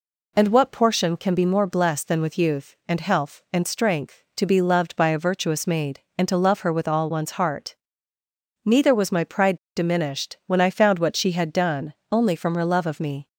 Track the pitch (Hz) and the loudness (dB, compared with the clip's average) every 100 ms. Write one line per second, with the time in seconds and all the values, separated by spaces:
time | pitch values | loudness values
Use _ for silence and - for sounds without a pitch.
0 | _ _ _ - 208 233 269 - 226 - | _ _ _ 0 4 4 2 0 0 2
1 | 175 170 202 180 180 190 196 180 175 147 | -2 -2 -2 0 2 0 0 0 0 -2
2 | - 165 156 - 165 143 - _ - 170 | -4 -2 -2 0 -2 -2 -8 _ -6 -4
3 | 170 180 143 - _ 180 - - 226 160 | 0 -2 -2 -12 _ -4 -4 -2 0 0
4 | 139 _ _ - 196 190 180 180 170 - | -6 _ _ -6 0 2 4 2 0 0
5 | 160 156 180 190 170 151 - 165 147 135 | 0 2 -2 -2 -4 -2 -2 -2 -4 -8
6 | _ - 180 180 190 208 175 160 160 156 | _ -4 -2 2 2 2 -2 -2 -2 -2
7 | 160 160 156 - 175 143 - - _ _ | -2 -4 -6 -2 -4 -4 -12 -20 _ _
8 | _ _ _ _ _ _ 208 254 294 233 | _ _ _ _ _ _ 2 4 4 2
9 | 190 180 165 - 196 180 _ - 170 175 | 0 -2 -2 0 0 0 _ -4 0 0
10 | 147 135 - - - 185 185 - 208 180 | -2 -6 -12 -14 -2 2 2 4 2 4
11 | 165 - 190 175 165 185 180 143 151 - | 0 0 -2 -2 -2 0 -2 -2 -8 -14
12 | _ 220 233 165 170 170 170 180 165 147 | _ 0 0 0 -2 -2 0 0 -2 -6
13 | 151 139 - | -6 -6 -12